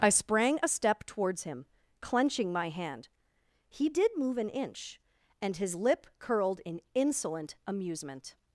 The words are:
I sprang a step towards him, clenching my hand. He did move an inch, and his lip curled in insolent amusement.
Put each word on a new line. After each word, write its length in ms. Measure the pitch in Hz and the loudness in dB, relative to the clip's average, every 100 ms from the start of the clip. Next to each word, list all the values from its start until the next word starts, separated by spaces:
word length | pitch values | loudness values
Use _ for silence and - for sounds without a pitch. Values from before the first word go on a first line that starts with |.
I 60 | 208 | 6
sprang 500 | - - 214 240 302 | 6 4 4 4 2
a 80 | 330 | 0
step 360 | - 220 214 - | 2 2 2 -4
towards 380 | - 185 185 | -2 -2 -2
him, 220 | 170 127 135 _ _ _ | -8 -10 -12 _ _ _
clenching 540 | - 247 277 - 190 | 0 2 2 2 0
my 160 | 175 170 | 0 -2
hand. 400 | 160 165 123 - _ _ _ _ _ _ | -4 -6 -8 -14 _ _ _ _ _ _
He 220 | - 302 | -2 0
did 220 | 311 453 403 | 2 2 2
move 220 | 262 240 | -2 0
an 100 | 214 | -2
inch, 540 | 269 170 - - - _ _ _ _ | -4 -6 -8 -16 -18 _ _ _ _
and 160 | 196 170 | -4 -2
his 180 | 196 175 | -4 0
lip 320 | 233 339 - _ | 2 2 -2 _
curled 420 | - 220 190 190 - | -2 0 2 -2 -8
in 160 | 170 _ | -10 _
insolent 600 | 254 277 277 180 160 151 - - | 0 2 0 -4 -6 -8 -10 -6
amusement. 720 | 202 180 160 143 135 - _ _ | -4 -4 -6 -8 -12 -16 _ _